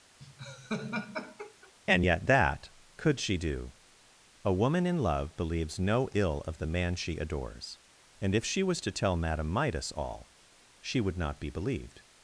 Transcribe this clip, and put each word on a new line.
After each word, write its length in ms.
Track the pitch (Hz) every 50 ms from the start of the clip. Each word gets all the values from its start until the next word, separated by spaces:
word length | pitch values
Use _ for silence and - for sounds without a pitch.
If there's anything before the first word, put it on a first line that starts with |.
| - - - - - - - - - - - - - - 214 - - 214 233 220 - - - 311 - - - - 415 - - - - - - - -
And 180 | - 190 180
yet 260 | 90 92 82 82 -
that 440 | - 131 135 95 67 71 - - - - - - - -
could 220 | - - 156 143 -
she 180 | - - 98
do? 360 | 82 87 78 69 64 60 64 - - - - - - - - - - - - - - -
A 80 | 107
woman 340 | 92 92 110 135 160 180 180
in 120 | 175 175 170
love 380 | 120 87 73 69 69 73 -
believes 420 | - 87 80 85 82 80 78 - -
no 300 | 92 98 107 123 131 -
ill 300 | - 104 101 85 71 73 -
of 120 | - 78 -
the 80 | 76
man 300 | 78 80 90 90 87 90
she 220 | - - - 82
adores, 600 | - 82 78 80 71 64 57 50 58 - - - - - - - - - - - -
and 140 | 104 95 95
if 80 | 113 -
she 180 | - - 196 190
was 180 | 185 175 -
to 100 | - 104
tell 240 | - - 117 98 90
Madame 340 | 82 85 80 78 78 78 78
Midas 420 | 87 120 156 135 85 73 - -
all 380 | - 80 69 62 55 53 - - - - - - - - - - - -
she 200 | - - - 131
would 160 | 104 95 85
not 220 | 92 82 73 71 -
be 100 | 76 73
believed. 520 | 71 85 87 135 127 76 58 - - - - - - -